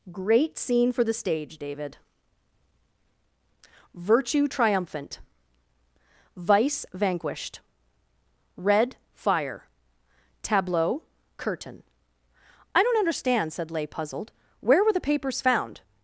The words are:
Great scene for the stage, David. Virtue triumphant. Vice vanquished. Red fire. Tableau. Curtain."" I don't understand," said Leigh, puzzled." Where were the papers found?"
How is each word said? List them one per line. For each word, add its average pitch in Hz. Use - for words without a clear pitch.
Great 220
scene 240
for 247
the 220
stage, 160
David. 143
Virtue 254
triumphant. 196
Vice 208
vanquished. 180
Red 208
fire. 151
Tableau. 180
Curtain."" -
I -
don't 480
understand," 254
said 165
Leigh, 156
puzzled." 143
Where 302
were 427
the 349
papers 277
found?" 170